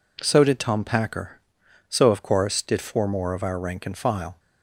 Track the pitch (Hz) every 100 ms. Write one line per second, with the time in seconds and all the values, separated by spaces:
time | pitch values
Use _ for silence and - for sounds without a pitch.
0 | _ - - 147 139 127 - 107 101 113
1 | 110 - 92 - _ _ _ _ _ -
2 | 127 101 - 98 101 - - 107 - 117
3 | 101 98 90 92 95 92 90 92 - 90
4 | 127 101 82 - _ _